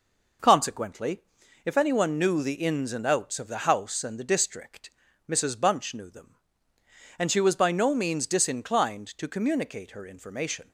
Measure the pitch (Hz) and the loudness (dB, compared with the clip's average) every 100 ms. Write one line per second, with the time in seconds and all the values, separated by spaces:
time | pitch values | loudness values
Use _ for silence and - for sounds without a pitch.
0 | _ _ _ _ - 170 135 - 107 - | _ _ _ _ 6 6 6 -6 -8 -4
1 | 117 185 _ _ _ _ 175 277 302 247 | -6 -6 _ _ _ _ -2 0 2 2
2 | 170 151 185 170 135 139 165 151 131 120 | 2 2 2 2 -2 -2 -2 -2 -4 -2
3 | 117 143 - - 113 110 160 123 101 - | 0 0 0 -10 -8 -4 2 2 0 -6
4 | 123 113 127 190 - - - - - _ | -6 -8 0 0 0 -6 -18 -20 -20 _
5 | _ _ - 160 143 117 175 170 - 117 | _ _ -4 -2 -2 2 2 2 -6 -12
6 | 92 - - _ _ _ _ _ _ - | -14 -18 -20 _ _ _ _ _ _ -20
7 | - - 175 202 190 - 180 175 240 277 | -20 -6 0 4 4 4 2 4 2 2
8 | 175 160 127 180 - 127 - 226 127 104 | 0 -2 0 0 0 -2 0 0 0 -2
9 | 101 - 147 190 240 311 160 113 90 104 | -14 -10 -8 -4 -2 -2 -4 -10 -12 -14
10 | 92 95 98 107 156 - - | -14 -14 -12 -6 -6 -6 -10